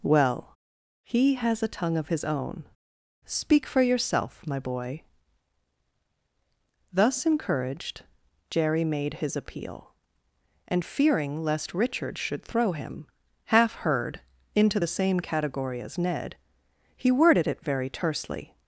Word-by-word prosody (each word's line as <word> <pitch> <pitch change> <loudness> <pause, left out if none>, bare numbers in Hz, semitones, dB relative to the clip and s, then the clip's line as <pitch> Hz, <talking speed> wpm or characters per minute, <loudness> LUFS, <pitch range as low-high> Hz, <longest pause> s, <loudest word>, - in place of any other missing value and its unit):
"Well, 140 -5 +3 0.5
he 265 +3 +3
has 230 -3 0
a 220 - +1
tongue 170 -6 -2
of 155 -2 -3
his 160 -1 -1
own. 150 -3 -4 0.6
Speak 295 -4 +3
for 260 - +3
yourself, 250 -6 +1
my 140 -2 -2
boy!" 125 +3 -6 1.9
Thus 240 - +3
encouraged, 140 - -1 0.5
Jerry 160 0 +1
made 145 -2 -2
his 150 -3 -3
appeal; - - -9 0.7
and 180 -1 0
fearing 160 - +1
lest 155 0 -2
Richard 235 +8 -2
should - - -4
throw 235 -4 +1
him, 155 -1 -9 0.4
half 230 0 +5
heard, 135 - -2 0.3
into 210 0 +5
the 170 - +1
same 190 +2 +1
category 135 -7 -3
as 180 - -9
Ned, 175 0 -2 0.6
he 255 - +2
worded 315 +5 +6
it - - -2
very 135 -3 -2
tersely. 160 +2 -4
165 Hz, 125 wpm, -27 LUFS, 145-230 Hz, 1.9 s, worded